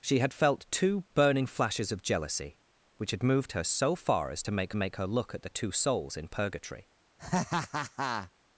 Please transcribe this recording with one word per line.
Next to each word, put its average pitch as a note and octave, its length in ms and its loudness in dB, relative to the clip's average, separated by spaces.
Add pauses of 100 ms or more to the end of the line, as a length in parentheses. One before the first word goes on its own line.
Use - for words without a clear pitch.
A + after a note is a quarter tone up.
She - 160 4
had C3 160 4
felt C#3+ 380 2
two F#3+ 320 2 (100)
burning C#3 320 6
flashes A2+ 460 -2
of G2+ 100 -4
jealousy D2+ 560 -2 (400)
which G#2 140 -4
had G#2+ 120 -2
moved C3 300 2
her E2+ 100 0
so C#3+ 320 0
far E2+ 340 0
as - 140 -8
to - 100 -4
make F#2+ 240 -2
make G2 220 -2
her G2 100 -2
look A2 300 -2
at - 80 -12
the - 60 -10
two - 220 -4
souls F2 460 -2
in D#2 100 -8
purgatory. F#2 600 -6 (1700)